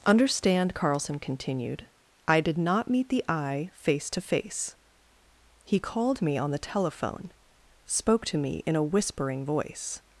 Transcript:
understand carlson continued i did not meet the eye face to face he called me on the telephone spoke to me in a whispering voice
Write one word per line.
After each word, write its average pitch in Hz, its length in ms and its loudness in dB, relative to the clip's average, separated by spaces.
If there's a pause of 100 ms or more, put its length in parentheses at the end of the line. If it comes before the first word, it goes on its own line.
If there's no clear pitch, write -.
understand 196 680 4
carlson 143 460 0
continued 131 680 -4 (400)
i 160 140 6
did 156 160 0
not 175 320 2
meet 254 200 0
the 254 180 0
eye 147 460 -2
face - 380 -2
to 180 100 -4
face - 540 -4 (880)
he 196 160 2
called 247 420 -2
me 147 160 0
on 143 140 -2
the 143 80 -2
telephone - 720 -4 (540)
spoke - 400 2
to - 120 -2
me 143 280 -2
in 160 100 2
a 156 80 4
whispering 139 600 -2
voice - 560 -4 (180)